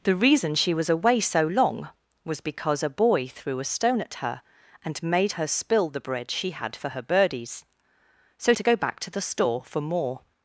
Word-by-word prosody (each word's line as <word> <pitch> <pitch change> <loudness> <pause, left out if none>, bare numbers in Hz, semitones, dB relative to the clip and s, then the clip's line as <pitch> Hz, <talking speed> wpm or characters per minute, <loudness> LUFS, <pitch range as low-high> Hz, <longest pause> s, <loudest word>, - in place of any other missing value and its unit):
The 190 -2 +3
reason 245 - +4
she 175 +3 +3
was 165 0 -2
away 230 +9 +4
so 165 -6 +3
long 195 +11 +1 0.4
was 155 -2 -5
because 150 -1 -3
a 150 - 0
boy 175 - +2
threw 130 +1 -7
a 135 - -5
stone 235 - +1
at - - -9
her - - -6 0.4
and 155 -2 -6
made 180 +5 +2
her 155 -2 -3
spill 205 +2 +1
the 140 -1 -6
bread 125 -2 -6
she 185 -1 -2
had 115 -7 -7
for 140 - -7
her 130 -1 -8
birdies. 155 -6 0 0.7
So 240 - +4
to 210 - -5
go 235 0 +5
back - - -4
to 195 - -6
the 200 0 -4
store 120 +2 0
for 155 - -5
more. 150 -5 -3
165 Hz, 205 wpm, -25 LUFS, 140-200 Hz, 0.7 s, go